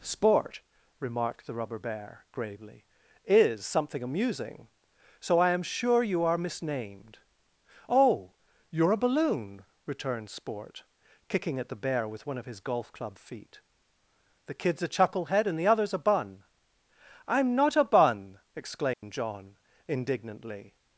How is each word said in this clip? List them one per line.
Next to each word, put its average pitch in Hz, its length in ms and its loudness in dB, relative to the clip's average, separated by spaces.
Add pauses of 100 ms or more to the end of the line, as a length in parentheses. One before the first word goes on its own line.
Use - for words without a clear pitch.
"Sport," - 580 2 (380)
remarked 120 460 -4
the 127 80 -8
rubber 113 240 -6
bear, 107 540 -10
gravely, 107 560 -10 (360)
"is 160 440 4
something 151 340 -2
amusing; 131 680 -4 (520)
so - 180 2
I 175 140 6
am 180 100 0
sure 240 400 0
you 190 220 0
are 170 160 2
misnamed." 117 800 -8 (680)
"Oh! 208 420 4 (400)
you're 165 220 4
a 214 100 0
balloon," 196 600 0 (220)
returned 123 440 -6
Sport, - 540 -10 (420)
kicking 143 320 -2
at 123 100 -6
the 107 140 -10
bear 127 240 0
with 107 200 -10
one 131 120 -6
of 117 80 -12
his 113 140 -12
golf 120 320 -6
club 104 260 -10
feet; - 400 -16 (880)
"the 139 80 -10
kid's - 280 -2
a 170 60 -4
chucklehead 190 600 2
and 160 100 -2
the 170 80 0
other's 214 260 2
a 180 60 -4
bun." 123 460 0 (840)
"I'm 247 300 2
not 294 180 2
a 302 80 4
bun!" 110 560 4 (160)
exclaimed 127 560 -4
John, 104 460 -8 (320)
indignantly. 113 880 -6 (220)